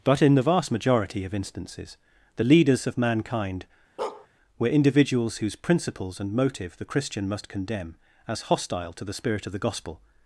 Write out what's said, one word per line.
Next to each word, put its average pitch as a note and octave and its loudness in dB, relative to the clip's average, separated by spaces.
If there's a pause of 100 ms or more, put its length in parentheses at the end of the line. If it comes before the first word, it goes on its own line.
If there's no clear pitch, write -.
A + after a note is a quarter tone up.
But C3+ 4
in C#3+ 8
the C3+ 6
vast D#3+ 2
majority G#2+ 0
of F2+ -8
instances, F#2 -10 (400)
the - 0
leaders C3+ 6
of A#2 -6
mankind, A2 -2 (920)
were A#2 0
individuals C#3 4
whose G#2 -4
principles A2 -2
and G2+ -6
motive B2 -2
the - -12
Christian A2 -4
must G2 -6
condemn, F#2+ -8 (320)
as A2 -6
hostile F2 -2
to - -12
the G2 -8
spirit - -4
of G2 -8
the G2+ -8
gospel. G2 -6 (260)